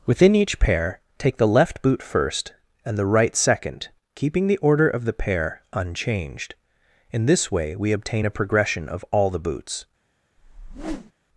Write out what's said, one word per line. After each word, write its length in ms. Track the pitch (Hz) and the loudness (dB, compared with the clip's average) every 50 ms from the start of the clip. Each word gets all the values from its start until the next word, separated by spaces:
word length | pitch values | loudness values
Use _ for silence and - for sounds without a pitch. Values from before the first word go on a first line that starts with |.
| _ | _
Within 260 | - 123 - 175 196 214 | 0 4 6 6 6 6
each 260 | 208 208 - - - | 4 2 0 2 2
pair, 400 | - - 92 80 82 87 - _ _ _ _ _ | 2 2 2 0 -2 -4 -6 _ _ _ _ _
take 180 | - 139 - | -2 -2 2
the 100 | - 117 | 2 2
left 360 | 107 104 127 165 - - - - | 4 6 4 4 2 -2 0 0
boot 180 | 135 131 - | 0 0 0
first 520 | - - - 90 69 69 - - - - _ _ _ _ _ _ _ | -4 -4 -2 0 0 0 -4 -6 -10 -10 _ _ _ _ _ _ _
and 140 | 120 107 | -6 -4
the 80 | 104 101 | -2 0
right 300 | 98 107 110 117 - - | 2 4 4 4 2 0
second, 540 | - - 135 117 - - 78 65 67 - - _ _ _ _ _ | 0 2 2 0 0 -2 -12 -10 -10 -16 -16 _ _ _ _ _
keeping 320 | - 139 151 - 180 190 | -4 -4 -2 0 0 0
the 100 | 196 202 | 0 0
order 320 | - 160 147 151 147 156 147 | 2 4 2 4 4 4 2
of 160 | - - 117 | 2 -2 -4
the 80 | 113 - | -4 -4
pair 480 | - - 110 95 85 80 80 - - _ _ - | -2 -2 -2 0 -2 -2 -4 -6 -10 _ _ -6
unchanged; 800 | 104 90 90 110 - - 123 113 98 80 69 62 60 - - - _ _ _ _ _ _ _ _ _ _ _ | -6 -6 -4 -6 -6 -4 -4 -4 -4 -4 -8 -10 -12 -14 -14 -16 _ _ _ _ _ _ _ _ _ _ _
in 140 | - 113 110 | -4 0 2
this 260 | 131 175 180 - - | 2 2 2 2 -2
way 240 | 101 87 78 78 80 | -2 -2 -2 -4 -4
we 160 | 101 101 107 | -4 -2 -2
obtain 340 | 107 101 - - - 110 104 | -2 -2 -4 -4 -4 -2 -2
a 60 | 104 | -2
progression 580 | - - 107 98 107 104 101 - - 90 80 | -2 -4 -2 0 2 2 2 0 -4 -6 -8
of 160 | 67 - 92 - _ | -8 -10 -10 -8 _
all 220 | - 104 101 95 | 0 0 0 0
the 80 | 92 85 | -2 -4
boots. 480 | 80 85 71 - - - - - - _ _ _ _ _ _ _ _ _ _ _ _ - - - - - - 254 311 320 311 - - - _ _ _ _ _ | -6 -6 -6 -6 -8 -10 -12 -12 -12 _ _ _ _ _ _ _ _ _ _ _ _ -20 -20 -18 -18 -16 -14 -12 -8 -8 -8 -8 -10 -20 _ _ _ _ _